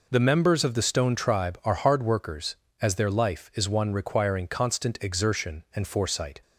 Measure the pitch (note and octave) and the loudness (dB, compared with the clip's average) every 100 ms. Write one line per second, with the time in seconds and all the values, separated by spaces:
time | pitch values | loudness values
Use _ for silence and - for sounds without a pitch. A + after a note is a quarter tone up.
0 | _ B2 B2 D#3 E3+ D#3+ C#3+ A#2 - C3+ | _ 2 4 4 4 4 2 0 0 2
1 | B2+ A#2+ - G#2 F2+ F2 A2 F#2+ C#3 C#3+ | 2 2 0 2 0 -2 -2 2 2 2
2 | A2+ A2 - D2+ - - _ _ A2 F2+ | 2 0 -2 -8 -10 -12 _ _ -2 0
3 | G#2 G#2 A2+ F2 - - G2+ G#2+ G#2 G2+ | 0 2 0 -2 -8 -6 -2 0 0 -2
4 | - A2+ G2+ F#2+ F2+ - B2 - B2 A2 | -2 0 0 0 -4 -2 -2 0 -4 -4
5 | G2+ F2 G#2+ G#2 F2 D#2 _ - G2 G#2+ | -6 0 0 0 -6 -10 _ -6 -4 -2
6 | F#2+ - D2+ - _ | -2 -4 -6 -12 _